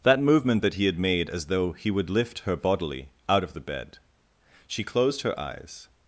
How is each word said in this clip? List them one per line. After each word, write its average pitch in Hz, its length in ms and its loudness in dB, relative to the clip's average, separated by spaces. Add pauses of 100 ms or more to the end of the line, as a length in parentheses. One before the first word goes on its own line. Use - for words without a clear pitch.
That 131 160 6
movement 139 440 4
that 95 140 2
he 101 100 0
had 92 120 2
made 90 320 0
as 80 180 -6
though 90 260 0
he - 180 -4
would 95 180 -2
lift 113 300 -2
her 92 160 -2
bodily 78 540 -2 (180)
out 95 160 2
of 87 100 -10
the 78 80 -12
bed. 67 380 -10 (680)
She - 160 -6
closed 127 400 0
her 113 160 -2
eyes. - 500 -12 (200)